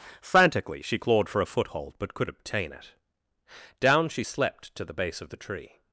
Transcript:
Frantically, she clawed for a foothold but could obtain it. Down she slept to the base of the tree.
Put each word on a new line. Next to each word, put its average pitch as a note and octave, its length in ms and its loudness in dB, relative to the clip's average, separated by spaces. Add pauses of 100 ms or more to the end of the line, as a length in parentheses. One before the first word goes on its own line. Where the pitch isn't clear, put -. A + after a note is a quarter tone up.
(200)
Frantically, C3 600 4
she - 160 -2
clawed A2 320 2
for G#2 120 2
a F2 40 2
foothold D2+ 540 -4
but - 140 -8
could - 160 -4
obtain F2+ 420 -6
it. - 220 -20 (840)
Down D3 300 4
she - 140 -4
slept - 540 -4
to F#2+ 100 -8
the E2+ 80 -12
base F2+ 280 -4
of E2+ 100 -14
the - 60 -12
tree. - 420 -10 (140)